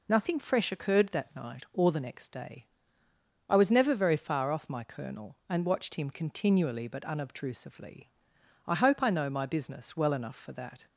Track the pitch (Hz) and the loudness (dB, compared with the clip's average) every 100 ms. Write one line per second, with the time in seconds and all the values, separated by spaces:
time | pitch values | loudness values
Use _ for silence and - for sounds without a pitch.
0 | - 214 - 330 - 247 - 190 - 196 | 0 0 0 -4 0 0 0 -4 2 2
1 | 202 156 - 143 120 127 - - 175 156 | 2 -2 -6 -12 -12 -14 -8 4 4 4
2 | 123 - - 127 127 123 _ _ _ _ | -6 -10 -14 -12 -12 -14 _ _ _ _
3 | _ _ _ _ - 196 196 240 262 233 | _ _ _ _ 4 6 8 6 4 2
4 | 185 151 - 147 135 151 - 127 113 - | 2 2 0 -2 0 -2 -4 -8 -8 -10
5 | 135 135 107 - _ 175 175 185 - - | -10 -10 -12 -18 _ -2 0 -2 -2 -6
6 | 143 - 160 - 208 190 156 117 117 135 | -6 -4 -8 0 4 4 4 -2 -8 -8
7 | - 151 135 - 135 117 - - - - | -6 -6 -6 -6 -8 -8 -14 -14 -16 -16
8 | - _ _ _ _ _ - - 262 277 | -20 _ _ _ _ _ -4 4 4 4
9 | 247 175 143 139 135 160 - 139 - - | 2 2 0 -2 -2 -4 -4 -10 -10 0
10 | 151 139 113 - - 127 123 123 - | 0 0 -6 -12 -14 -12 -12 -14 -20